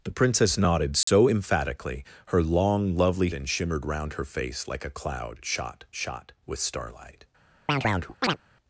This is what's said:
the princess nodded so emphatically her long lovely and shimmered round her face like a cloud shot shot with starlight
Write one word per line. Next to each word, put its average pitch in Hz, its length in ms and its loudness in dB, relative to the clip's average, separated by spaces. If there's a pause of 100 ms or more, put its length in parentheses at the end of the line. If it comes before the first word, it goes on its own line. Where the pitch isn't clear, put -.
the - 80 -8
princess 123 460 4
nodded 82 400 2
so 104 320 6
emphatically 71 720 -2 (240)
her 90 140 2
long 92 540 2
lovely 90 380 4
and 69 140 -8
shimmered 80 380 -2
round 76 280 -4
her 71 120 -6
face 64 420 -8
like 67 160 -8
a 69 60 -8
cloud 62 560 -10
shot - 500 -8
shot - 380 -10 (120)
with - 140 -8
starlight - 680 -10 (1400)